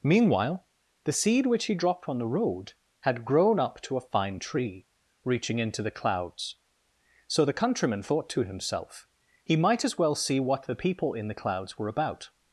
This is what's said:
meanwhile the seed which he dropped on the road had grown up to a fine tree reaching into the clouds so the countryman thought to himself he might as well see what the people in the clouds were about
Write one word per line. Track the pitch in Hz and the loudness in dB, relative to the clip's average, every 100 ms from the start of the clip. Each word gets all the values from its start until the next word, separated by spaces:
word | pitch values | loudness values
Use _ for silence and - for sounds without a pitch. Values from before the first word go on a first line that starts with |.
meanwhile | 135 202 220 98 117 185 _ _ _ _ | 4 4 6 4 2 -2 _ _ _ _
the | - | -4
seed | - 214 240 | 0 2 2
which | 262 226 | 2 0
he | - | 0
dropped | 185 180 180 - | 0 0 0 -4
on | 127 | -4
the | |
road | 117 147 175 92 95 _ _ _ | -2 0 0 -4 -10 _ _ _
had | 135 120 | -2 -2
grown | 113 147 202 208 | 2 4 6 4
up | 123 - | 0 -4
to | - 131 | -6 -6
a | - | 0
fine | 104 98 95 | 0 0 -4
tree | - 123 123 92 _ _ _ _ | -4 -2 -4 -6 _ _ _ _
reaching | 127 123 - 117 | -2 -2 0 -2
into | 113 - | -2 -2
the | 107 | -6
clouds | - 113 92 90 - - - _ _ _ _ _ _ _ | -2 0 0 -4 -8 -12 -12 _ _ _ _ _ _ _
so | - | 2
the | 143 - | 2 2
countryman | 240 247 143 101 | 0 2 0 -2
thought | - 151 - | 0 -2 0
to | - | -2
himself | 98 92 - 95 - - - _ _ _ | -2 -4 -4 -6 -6 -18 -20 _ _ _
he | - | 0
might | 160 175 233 | 2 4 2
as | 254 - | 0 0
well | 160 | 0
see | 147 - 135 | 0 0 0
what | 131 135 | 2 -2
the | - | -2
people | 120 180 185 151 | -2 -2 0 -4
in | 113 107 | -4 -6
the | 104 | -4
clouds | 110 95 95 - | -4 -4 -6 -6
were | 107 | -4
about | 127 151 92 - _ _ | -2 -4 -4 -16 _ _